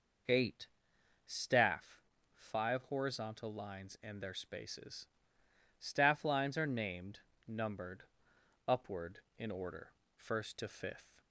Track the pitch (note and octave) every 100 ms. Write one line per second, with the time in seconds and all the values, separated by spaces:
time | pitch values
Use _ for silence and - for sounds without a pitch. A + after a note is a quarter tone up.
0 | _ _ - B2+ A#2 - - _ _ _
1 | _ _ - - - B2 G#2+ D#2 - -
2 | _ _ _ _ - A2 A2+ C3 - C#3
3 | C3+ B2 A2 A2 A2 G#2+ G#2 G2 G2 -
4 | G#2+ G#2 F#2+ F#2 - G2 A2 - - -
5 | - _ _ _ _ _ _ _ - -
6 | C#3+ D3+ D#3 C#3 C#3 D3+ D3+ A#2+ G#2 F2+
7 | F#2 G#2 _ _ - A2 A2 G2 F2+ F#2+
8 | - _ _ _ _ _ - B2+ - F#2+
9 | E2+ - _ - A2 F#2+ F2+ E2 - _
10 | _ _ - A2+ G#2 - G#2+ - F#2+ -
11 | - - _